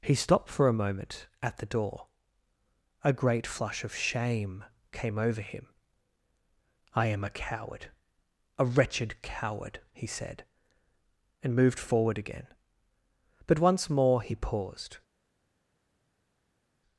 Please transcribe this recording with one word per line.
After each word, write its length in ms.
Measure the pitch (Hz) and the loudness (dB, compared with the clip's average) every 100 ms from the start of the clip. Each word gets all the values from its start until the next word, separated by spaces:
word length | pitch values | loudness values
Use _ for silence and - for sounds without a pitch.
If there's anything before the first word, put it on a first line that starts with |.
He 140 | - | 2
stopped 340 | 139 - 180 - | 0 4 2 2
for 180 | - 135 | 2 4
a 60 | |
moment 540 | 110 101 95 - - - _ | 4 0 -2 -8 -12 -16 _
at 140 | 120 - | -8 -6
the 100 | 107 | -4
door; 400 | 117 104 - - _ _ _ _ _ _ _ _ _ | -2 -4 -6 -18 _ _ _ _ _ _ _ _ _
a 100 | 143 | 0
great 320 | 131 127 117 | 2 2 2
flush 380 | - - 107 - | -2 -6 -4 -4
of 120 | 110 | -8
shame 680 | - - 120 120 117 101 95 - _ _ | -4 -4 -2 0 -2 -4 -8 -14 _ _
came 280 | - 120 107 | -6 -4 0
over 220 | 117 110 | 0 0
him. 260 | 95 - - _ _ _ _ _ _ _ _ _ _ _ _ | -8 -12 -14 _ _ _ _ _ _ _ _ _ _ _ _
"I 100 | - | -2
am 180 | 113 104 | 0 -2
a 60 | 101 | -6
coward, 640 | - - 113 110 - - _ _ _ _ _ _ - | -8 -8 -8 -8 -12 -16 _ _ _ _ _ _ 0
a 80 | |
wretched 560 | 127 127 120 - 113 - | 2 4 4 0 -6 -8
coward," 580 | - - 110 104 - - _ | -12 -6 -6 -6 -10 -14 _
he 140 | - - | -12 -10
said, 360 | - - - - _ _ _ _ _ _ _ _ _ | -8 -8 -10 -18 _ _ _ _ _ _ _ _ _
and 120 | 131 | 0
moved 220 | 120 127 - | 6 6 4
forward 400 | - 117 113 110 | 2 2 4 0
again; 300 | 104 - - _ _ _ _ _ _ _ _ _ | -6 -12 -14 _ _ _ _ _ _ _ _ _
but 140 | - 156 | 0 4
once 320 | 175 185 - | 6 4 0
more 320 | 143 131 123 | 4 6 4
he 120 | - | 0
paused. 640 | 113 - 107 92 - - - _ _ _ _ _ _ _ _ _ _ _ _ _ _ _ _ _ _ _ | -6 -2 -2 -4 -10 -16 -18 _ _ _ _ _ _ _ _ _ _ _ _ _ _ _ _ _ _ _